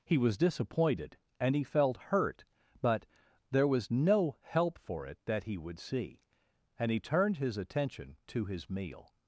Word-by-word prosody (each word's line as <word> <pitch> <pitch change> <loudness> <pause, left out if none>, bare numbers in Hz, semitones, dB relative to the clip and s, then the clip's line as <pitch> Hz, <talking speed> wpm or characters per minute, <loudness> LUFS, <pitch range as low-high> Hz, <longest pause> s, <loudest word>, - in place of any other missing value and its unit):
He 165 - +3
was 120 -5 +3
disappointed, 165 -3 +1 0.2
and 130 +2 +3
he 145 - +2
felt 135 -2 +3
hurt; - - 0 0.4
but - - +2 0.5
there 135 +1 +5
was 125 -6 +1
no 165 - +4
help 170 +1 0
for - - -7
it 70 +2 -12
that 110 -3 -1
he 105 -3 -5
would 85 0 -10
see - - -5 0.6
and 115 -1 +1
he 110 - +2
turned 190 - +2
his 125 -6 -1
attention 100 - -4
to 115 -3 -3
his 90 -5 -7
meal. 95 -3 -8
130 Hz, 170 wpm, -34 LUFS, 100-150 Hz, 0.6 s, there